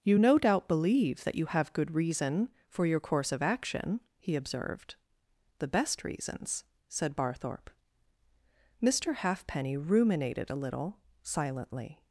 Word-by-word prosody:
"You 205 -1 +7
no 250 +8 +9
doubt 200 -8 +4
believe 180 +11 +3
that - - -2
you 160 0 -1
have 155 -1 0
good 155 +1 -1
reason 160 - +1 0.2
for 180 - 0
your 160 -2 +2
course 145 -3 0
of 135 - -2
action," 225 -3 -1 0.2
he 170 -6 -2
observed. 135 - -6 0.6
"The - - -3
best - - +1
reasons," - - -5 0.2
said 150 -3 -2
Barthorpe. 130 -3 -4 1.1
Mister 260 +6 +3
Halfpenny 175 - -2
ruminated 170 - +2
a 140 +1 -4
little, 165 - -5 0.2
silently. 130 -1 -5
165 Hz, 135 wpm, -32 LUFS, 140-205 Hz, 1.1 s, no